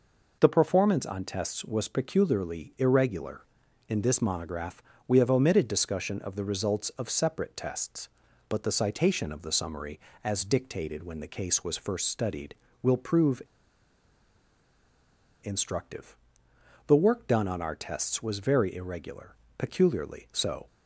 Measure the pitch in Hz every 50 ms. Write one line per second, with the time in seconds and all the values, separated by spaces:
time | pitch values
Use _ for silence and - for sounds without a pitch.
0 | _ _ _ _ _ _ _ _ - 151 - 165 151 - - 185 202 214 190 139
1 | - - 98 95 92 - - 95 85 - - - - - 107 110 104 - _ 135
2 | 127 - - 190 202 170 131 98 92 82 85 82 73 - _ - 131 127 127 135
3 | 135 123 98 82 69 69 71 - _ _ _ _ _ _ _ _ _ _ 113 107
4 | 101 123 127 - 117 101 92 85 85 82 87 85 85 87 - - _ _ - _
5 | _ - 127 131 123 117 131 127 135 160 185 214 139 107 104 - - - 101 92
6 | - - 101 104 - 98 95 101 101 101 101 95 107 104 104 104 - - - -
7 | 123 - - - 160 160 - - 85 - _ - - - - - - - _ -
8 | - - _ _ _ _ _ _ _ _ 110 104 - 107 - - 113 101 - -
9 | 156 196 180 - 110 76 76 73 - 80 - - - 82 78 73 73 73 78 -
10 | - - - - - 107 107 95 98 101 135 123 127 - - 95 80 76 76 76
11 | 85 85 82 78 76 - - - 98 90 - - - 87 80 - - - 95 85
12 | - - - - 123 104 82 73 71 71 - _ _ _ _ _ - 127 127 123
13 | - - - 165 160 143 127 - - _ _ _ _ _ _ _ _ _ _ _
14 | _ _ _ _ _ _ _ _ _ _ _ _ _ _ _ _ _ _ _ _
15 | _ _ _ _ _ _ _ _ - 104 98 - - - 87 85 - _ - -
16 | - - - _ _ _ _ _ _ _ _ _ _ - - - _ - 147 147
17 | 175 214 240 233 - - 120 110 104 95 92 87 85 78 78 _ - - 82 -
18 | - - - - - 110 104 101 101 135 143 135 104 92 - 90 90 90 90 85
19 | 76 - 67 - - - - _ _ _ _ - - - - - 185 180 135 85
20 | 73 71 - - - _ - - - 95 67 65 - _ _ _ _